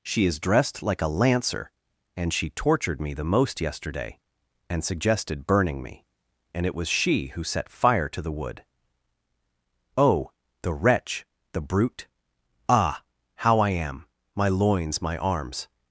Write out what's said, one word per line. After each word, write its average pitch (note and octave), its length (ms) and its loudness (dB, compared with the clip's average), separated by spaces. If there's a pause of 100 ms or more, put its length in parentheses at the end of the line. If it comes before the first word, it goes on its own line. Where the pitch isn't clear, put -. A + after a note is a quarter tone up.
She - 220 2
is D#2+ 140 0
dressed A2 420 2
like F#2+ 200 -2
a E2 60 0
lancer, G#2+ 640 0 (440)
and E2+ 180 -2
she - 160 -4
tortured A2+ 500 -2
me D2 140 -4
the D2+ 120 -6
most G#2+ 360 2
yesterday, C#2+ 580 -6 (520)
and F2 140 -2
suggested F2 640 -2
burning F2 360 2
me, - 240 -16 (480)
and F2 120 -2
it F#2 100 -2
was E2+ 120 -4
she A#2 400 0
who D#2+ 160 -8
set - 260 -6
fire G2+ 400 2
to - 120 -8
the D#2+ 100 -4
wood. D2 320 -8 (1300)
Oh! G2+ 340 2 (300)
the F2+ 120 -2
wretch, F#2+ 520 0 (280)
the F2 80 -2
brute... F#2 460 0 (600)
Ah! G2+ 320 4 (360)
how A2+ 220 4
I G#2 120 4
am! D2+ 340 -4 (300)
My G2+ 140 2
loins, F#2+ 520 2
my E2 160 -2
arms!" D#2 500 -4 (240)